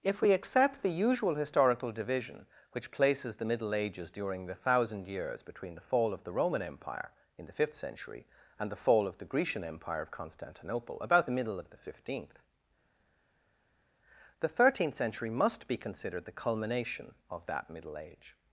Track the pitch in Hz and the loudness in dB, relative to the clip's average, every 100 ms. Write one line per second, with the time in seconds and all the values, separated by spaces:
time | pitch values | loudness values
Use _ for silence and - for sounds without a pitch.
0 | 190 202 208 190 - 254 277 - 190 165 | 0 4 6 4 4 4 4 2 -2 2
1 | 220 254 202 151 147 156 131 123 120 110 | 2 4 2 0 2 6 6 6 0 -4
2 | 107 131 - - - - _ 120 - - | 0 -2 -2 -14 -18 -20 _ -8 -8 4
3 | 139 135 123 104 113 117 110 104 104 92 | 4 4 -4 -4 -2 0 0 0 -2 -4
4 | 85 104 98 92 90 90 131 127 113 104 | -10 -4 -4 -4 -6 -4 4 4 4 -4
5 | 92 98 78 57 - - 92 82 - 123 | -6 -4 -4 -6 -12 -12 -12 -12 -2 2
6 | 113 95 95 98 170 135 85 71 - 58 | 2 -2 -6 -2 0 -2 -4 -8 -10 -8
7 | - _ _ - 78 - 151 - 69 - | -10 _ _ -16 -14 -2 -2 -2 -10 -10
8 | - 57 - _ _ _ 104 98 - 113 | -12 -14 -16 _ _ _ -6 -2 4 6
9 | 98 - 90 135 175 110 82 78 - 80 | 4 -6 -4 -2 -2 -4 -6 -8 -6 -4
10 | 73 - 80 - - - 87 117 117 - | -4 -8 -12 -10 -14 -12 -6 -6 -6 -10
11 | 113 175 147 127 113 95 - - - - | 4 4 4 -2 -2 -6 -10 -14 -14 -12
12 | - 131 73 - _ _ _ _ _ _ | -8 -8 -8 -20 _ _ _ _ _ _
13 | _ _ _ _ _ _ _ _ _ _ | _ _ _ _ _ _ _ _ _ _
14 | _ - - _ 156 - 254 - 160 - | _ -20 -20 _ -4 6 6 6 -2 0
15 | 117 - 113 117 214 - - 123 110 95 | -4 -2 -4 2 0 0 -4 -4 -4 -8
16 | 101 87 - - 120 110 107 123 117 - | -6 -8 -10 -6 -4 -2 -2 -4 -4 -8
17 | - - _ 87 - 78 - 82 78 76 | -12 -20 _ -10 -6 -8 -8 -12 -10 -12
18 | 78 80 - _ _ | -12 -16 -20 _ _